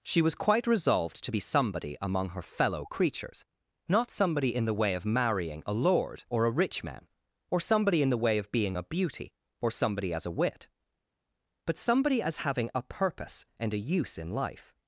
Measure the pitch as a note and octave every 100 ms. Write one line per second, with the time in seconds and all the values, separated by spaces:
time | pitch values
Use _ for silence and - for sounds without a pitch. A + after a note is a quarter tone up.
0 | - F3 D#3+ - - A3 A#3 A3 C3+ G2+
1 | E2 - - G#2+ - D3 A#2+ F2 D2+ C#2+
2 | F#2+ F#2+ F#2 F2+ - - B2 E2 C#2+ -
3 | F3 - - - - _ _ _ - G3
4 | A#3+ - F#3 D3 C3+ B2 A2+ G#2 G#2 F2+
5 | G2+ A#2 A#2+ G2+ E2+ D2+ F2 G#2+ D#3 E3
6 | D2 C2+ - A#2+ A#2 B2+ F#3 - D#2+ A#1+
7 | - _ _ _ _ F3+ - A3 G3+ E3+
8 | C3+ A#2+ A2+ G#2+ G2 A#2+ G2+ F2+ - E3+
9 | F3 - - _ _ _ A#2 - A2+ G2
10 | F#2+ E2 F2 F#2 E3 - - _ _ _
11 | _ _ _ _ _ _ - D#3+ - B3+
12 | C#4 C4 D#3+ - D3 C3 A#2 B2+ - -
13 | F#3+ - - - - _ A2+ G#2 A#2 F3+
14 | B2+ - E2 A2+ A2 - - _